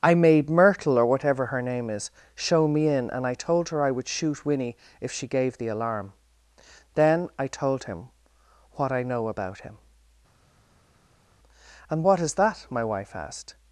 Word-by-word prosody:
I 170 - +7
made 160 -3 +6
Myrtle 170 -5 +5
or 120 - +6
whatever 135 +1 +1
her 130 0 -3
name 125 -2 -5
is 105 -1 -6 0.2
show 160 -2 +2
me 150 +1 +2
in 135 -6 0
and 125 +1 -5
I 125 - -3
told 170 +4 0
her 155 -3 -1
I 140 - +2
would 130 0 -5
shoot 150 -3 -3
Winnie 130 -5 -2 0.2
if 125 - -7
she 135 - -6
gave 130 -1 -2
the 115 - -5
alarm. 110 -3 -5 0.8
Then 160 +3 +4
I 135 - -3
told 135 -1 -3
him - - -11 0.7
what 140 -2 -2
I 125 -1 -1
know 120 -2 -3
about 100 -2 -7
him." - - -18 2.1
"And 155 +1 -2
what 195 +1 +5
is 160 -3 -1
that?" 205 +2 +1
my 120 -2 -2
wife 100 -3 -6
asked. - - -12
135 Hz, 175 wpm, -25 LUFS, 120-155 Hz, 2.1 s, I